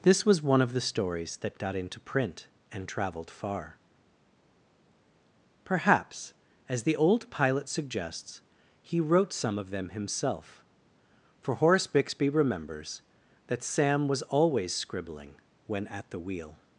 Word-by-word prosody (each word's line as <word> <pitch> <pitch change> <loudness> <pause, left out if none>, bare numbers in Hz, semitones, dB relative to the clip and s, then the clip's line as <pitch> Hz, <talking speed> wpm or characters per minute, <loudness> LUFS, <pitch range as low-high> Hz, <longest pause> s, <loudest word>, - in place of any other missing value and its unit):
This 190 +1 +7
was 205 -6 +6
one 135 -3 +5
of 125 -1 +1
the 125 - 0
stories 85 - -2
that - - -7
got 95 0 -4
into 90 -1 -6
print - - -3 0.2
and 95 -1 -9
traveled 90 -3 -5
far. 100 -2 -8 1.9
Perhaps, - - +2 0.4
as 125 -3 -2
the 160 - +3
old 210 +9 +4
pilot 135 0 +1
suggests, 130 - -6 0.4
he 170 -1 -1
wrote 180 +4 +4
some 105 -4 -2
of 95 -1 -9
them 95 -2 -5
himself, 105 -2 -4 0.8
for - - -2
Horace 185 +4 +6
Bixby 140 0 +2
remembers 80 - -1 0.5
that - - -3
"Sam 145 -1 +2
was 140 -1 0
always 140 - +2
scribbling 75 -6 -6 0.3
when 105 -1 -4
at 100 0 -11
the 90 - -7
wheel." 85 -4 -9
120 Hz, 135 wpm, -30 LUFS, 90-150 Hz, 1.9 s, This